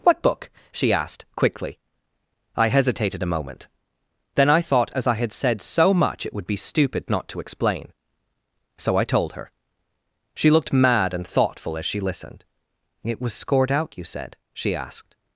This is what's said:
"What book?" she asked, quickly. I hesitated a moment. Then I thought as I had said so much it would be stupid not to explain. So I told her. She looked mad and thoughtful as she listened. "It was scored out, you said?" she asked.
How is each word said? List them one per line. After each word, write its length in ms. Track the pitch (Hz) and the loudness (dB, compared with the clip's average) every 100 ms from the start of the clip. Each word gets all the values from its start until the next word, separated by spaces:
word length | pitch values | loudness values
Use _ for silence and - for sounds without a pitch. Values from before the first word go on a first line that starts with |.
"What 200 | - - | 4 4
book?" 260 | 139 82 - _ _ | 0 -2 -12 _ _
she 200 | - 123 | -2 0
asked, 340 | 92 76 - - | 0 -2 -10 -12
quickly. 420 | - 120 - 76 - _ _ _ _ _ _ _ | -2 -2 0 -10 -10 _ _ _ _ _ _ _
I 140 | - 113 | -2 2
hesitated 520 | 135 127 - 104 90 | 2 2 0 -2 -2
a 120 | 87 | -2
moment. 340 | 82 67 - - _ _ _ _ _ _ | -2 -6 -14 -20 _ _ _ _ _ _
Then 140 | - 139 | 2 4
I 120 | 160 | 4
thought 300 | - 127 117 | 4 2 2
as 100 | - | 0
I 80 | 120 | 0
had 180 | 110 117 | 0 -2
said 300 | - 131 113 | 0 0 0
so 320 | - - 175 | -2 2 4
much 320 | 185 123 - | 4 2 -2
it 80 | - | -8
would 140 | 104 92 | -6 -4
be 80 | |
stupid 520 | 101 - - 139 - - | -2 -2 0 0 0 -2
not 200 | 101 - | -4 -4
to 120 | 90 | -10
explain. 540 | - - 110 87 69 _ _ _ _ _ _ _ _ - | -8 -2 -2 -2 -10 _ _ _ _ _ _ _ _ -4
So 180 | - | 0
I 80 | 95 | 0
told 300 | - 120 80 | 2 0 -2
her. 180 | - - _ _ _ _ _ _ _ _ | -8 -16 _ _ _ _ _ _ _ _
She 140 | - 156 | 0 4
looked 240 | 156 - | 4 2
mad 400 | 135 131 117 92 | 2 4 2 0
and 140 | 90 90 | -4 -2
thoughtful 500 | - 113 - 87 80 | 0 0 -2 -8 -6
as 80 | |
she 140 | - 104 | -4 -4
listened. 460 | 95 87 - - _ _ _ _ _ _ | -4 -6 -10 -16 _ _ _ _ _ _
"It 180 | 117 113 | -8 -4
was 140 | 123 | -4
scored 360 | - - 135 131 | -4 0 0 2
out, 240 | 139 160 | 0 -4
you 80 | - | -8
said?" 340 | 82 73 67 - _ | -6 -6 -8 -14 _
she 200 | - 107 | -6 -4
asked. 420 | 82 64 - - _ _ | -2 -6 -10 -14 _ _